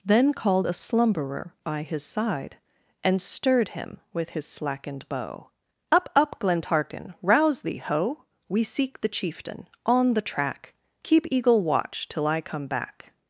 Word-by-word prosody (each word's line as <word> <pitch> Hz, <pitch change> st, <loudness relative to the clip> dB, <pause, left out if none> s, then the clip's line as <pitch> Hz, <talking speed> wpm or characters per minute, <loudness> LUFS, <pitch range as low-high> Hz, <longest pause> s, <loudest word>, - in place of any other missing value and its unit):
Then 235 Hz, +9 st, +5 dB
called 190 Hz, -7 st, +2 dB
a 175 Hz, -, 0 dB
slumberer 175 Hz, -, 0 dB
by 155 Hz, -2 st, -3 dB
his 155 Hz, -1 st, -5 dB
side, 210 Hz, -1 st, -3 dB, 0.5 s
And 190 Hz, 0 st, +3 dB
stirred 245 Hz, +2 st, +2 dB
him -, -, -10 dB
with 165 Hz, -1 st, -3 dB
his 155 Hz, -3 st, -5 dB
slackened 140 Hz, -2 st, -7 dB
bow, -, -, -7 dB, 0.4 s
'Up, 360 Hz, +1 st, +5 dB
up, 290 Hz, +1 st, +4 dB
Glentarkin! 170 Hz, -3 st, -1 dB
rouse 260 Hz, -, +5 dB
thee, 165 Hz, -, -4 dB
ho! 185 Hz, -, -2 dB, 0.2 s
We 210 Hz, +5 st, +2 dB
seek 265 Hz, +4 st, -2 dB
the 215 Hz, -, 0 dB
Chieftain; 180 Hz, -3 st, -6 dB, 0.2 s
on 250 Hz, +1 st, +5 dB
the 215 Hz, -2 st, +1 dB
track -, -, -4 dB, 0.3 s
Keep 320 Hz, 0 st, +4 dB
eagle 240 Hz, -5 st, +5 dB
watch 155 Hz, -, -1 dB
till 150 Hz, -2 st, -1 dB
I 160 Hz, +1 st, +1 dB
come 145 Hz, -2 st, -7 dB
back.' 130 Hz, -3 st, -6 dB
190 Hz, 155 wpm, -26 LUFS, 155-240 Hz, 0.5 s, Then